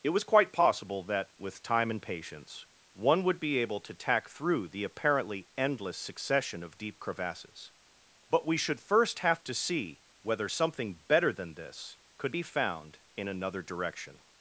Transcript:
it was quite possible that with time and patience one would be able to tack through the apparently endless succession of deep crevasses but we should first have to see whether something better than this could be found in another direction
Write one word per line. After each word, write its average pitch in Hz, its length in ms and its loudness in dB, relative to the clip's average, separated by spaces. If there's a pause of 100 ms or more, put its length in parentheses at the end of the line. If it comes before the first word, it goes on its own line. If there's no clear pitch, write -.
it 143 60 2
was 180 140 2
quite 214 300 6
possible 101 500 4
that 98 340 0
with 98 240 -8
time 117 300 2
and 110 100 -4
patience 80 640 -10 (280)
one 143 300 4
would 180 160 2
be 147 200 0
able 107 220 0
to - 120 -12
tack 117 340 0
through 143 420 -2
the 101 140 -4
apparently 104 720 0
endless 120 420 -2
succession - 680 -2
of 80 140 -14
deep 107 220 -10
crevasses - 720 -6 (580)
but 165 180 2
we 165 100 2
should 151 240 -2
first 220 380 4
have 170 240 2
to 127 100 -6
see 113 480 -4 (220)
whether 104 260 0
something 120 640 -2
better 156 240 6
than 85 220 -8
this - 420 -12 (200)
could 123 160 -4
be 175 100 -4
found 85 580 -4 (160)
in 98 140 -4
another 92 320 -4
direction 85 580 -6 (200)